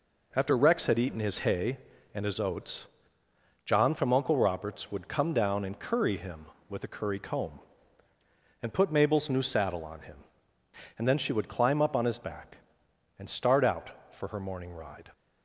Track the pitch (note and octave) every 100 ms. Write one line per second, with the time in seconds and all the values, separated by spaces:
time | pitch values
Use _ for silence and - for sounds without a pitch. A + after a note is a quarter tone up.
0 | _ _ _ - C3+ B2+ C#3+ E3 - A#2
1 | B2+ A2+ G#2+ F#2 A#2+ F2+ G#2 C3 - -
2 | _ G#2 G#2 G2 G2 F2 - - - _
3 | _ _ _ _ _ _ - G#2 B2 D#3
4 | C3 B2+ C#3 C#3+ G#2 F2+ G#2 - - G2
5 | - - D#3 C3+ G2+ G2+ G2 F#2+ - A#3+
6 | D#3 F#2+ F#2 D#2 D#2 - _ G3+ - -
7 | G#2 G3 - D3 F2 D2 - _ _ _
8 | _ _ _ _ _ _ A#2 - F#3+ D3+
9 | D3 D3+ C#3+ C3 C3 A2 F#2+ F2 D#2 D#2+
10 | - D2 - _ _ _ _ - - -
11 | A#2 C#3+ - A2+ G2+ - B2 D3 D3+ B2+
12 | A#2+ A2+ F2 D#2 - - _ _ _ _
13 | _ - F#2+ - B2+ C3+ B2 E2+ - -
14 | - - F#2+ G#2 G2 F#2 F2 E2+ D#2 D#2+
15 | - - _ _